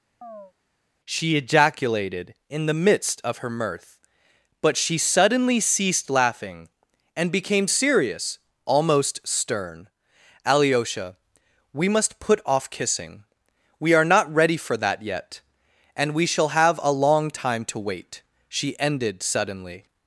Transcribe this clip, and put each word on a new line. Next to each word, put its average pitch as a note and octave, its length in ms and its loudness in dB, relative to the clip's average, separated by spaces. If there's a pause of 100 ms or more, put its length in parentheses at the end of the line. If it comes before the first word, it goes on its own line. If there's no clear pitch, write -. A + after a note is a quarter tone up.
(1040)
she E3 320 -4
ejaculated A2+ 960 0 (140)
in D#3 180 -6
the D#3 60 0
midst E3+ 520 2
of A#2 140 -4
her B2+ 100 -8
mirth. A2+ 500 -8 (600)
But D#3 160 2
she - 200 -2
suddenly A#3+ 640 2
ceased - 500 0
laughing G#2+ 600 -2 (480)
and E3+ 140 -2
became G3 360 0
serious, E3+ 720 0 (260)
almost C#3+ 600 2
stern. F#2 640 -6 (560)
"Alyosha, B2 720 2 (560)
we E3 160 0
must G#3+ 300 0
put - 260 2
off C3+ 260 0
kissing. G2 540 -8 (540)
We D#3+ 140 4
are D#3+ 120 6
not D#3+ 280 2
ready D#3+ 240 4
for B2 200 -4
that G2+ 260 -2
yet, G2 380 -8 (540)
and D3 200 -2
we E3 100 2
shall D#3+ 240 0
have D#3+ 320 4
a C#3+ 100 2
long D3+ 400 2
time A#2 340 -4
to - 140 -8
wait," G2 440 -10 (240)
she - 320 -6
ended B2 420 -2
suddenly. F#2+ 680 -6 (180)